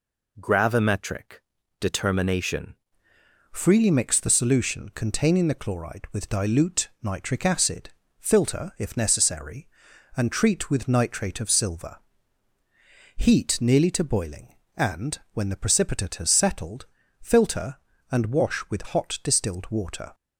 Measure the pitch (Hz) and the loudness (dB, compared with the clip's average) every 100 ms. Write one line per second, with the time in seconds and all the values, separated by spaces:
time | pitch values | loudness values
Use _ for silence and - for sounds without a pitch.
0 | _ _ _ - 95 101 113 117 107 98 | _ _ _ -12 2 4 4 4 2 0
1 | - - - - _ _ _ _ 95 - | -2 -10 -12 -20 _ _ _ _ -4 0
2 | 101 95 92 92 - 76 - - _ _ | 0 2 0 0 -2 -6 -8 -20 _ _
3 | _ _ _ _ _ - - 214 220 139 | _ _ _ _ _ 0 4 6 6 2
4 | 107 - 120 - 120 131 - - - - | 2 -2 2 0 4 2 0 -8 -12 -6
5 | 110 - 151 185 170 - - 90 80 98 | -4 2 2 4 2 -2 -6 -6 -10 -14
6 | - 104 - 101 104 120 175 - - _ | -10 -8 -4 -2 2 2 2 0 -6 _
7 | 107 95 - 131 185 175 - 76 - _ | -6 -6 -6 -2 0 0 -2 -4 -14 _
8 | _ _ - 214 160 85 170 - 107 - | _ _ 2 2 2 -4 -10 -8 -6 -2
9 | 117 - - 80 - 123 - _ - - | 0 2 0 -2 -12 -16 -18 _ -20 -20
10 | _ - 120 - 226 175 - 139 - 123 | _ -2 -2 2 2 2 -2 -2 2 2
11 | 120 - 101 - 110 - 104 82 73 - | 2 -2 -8 -6 0 0 0 -6 -14 -18
12 | _ _ _ _ _ _ _ _ _ - | _ _ _ _ _ _ _ _ _ -20
13 | - - - 190 - - 120 135 175 - | -12 2 4 4 2 0 4 4 4 0
14 | 156 107 80 71 - _ _ - 123 85 | -2 -2 -4 -12 -20 _ _ -4 -4 -2
15 | 131 - _ - 101 95 - - 196 - | -8 -8 _ -4 -4 -2 0 0 0 -2
16 | 95 - 82 - 98 - 82 117 - _ | -6 -6 0 2 2 -2 -10 -12 -18 _
17 | _ _ - 233 220 - 82 - _ _ | _ _ 2 4 4 -2 -8 -12 _ _
18 | _ 123 110 143 120 - - 104 - 170 | _ -2 0 0 -2 -4 -6 -8 -2 -4
19 | - - - - 107 90 - 110 90 - | -4 -8 -2 -2 -2 -8 -6 -6 -6 -10
20 | - - _ | -14 -16 _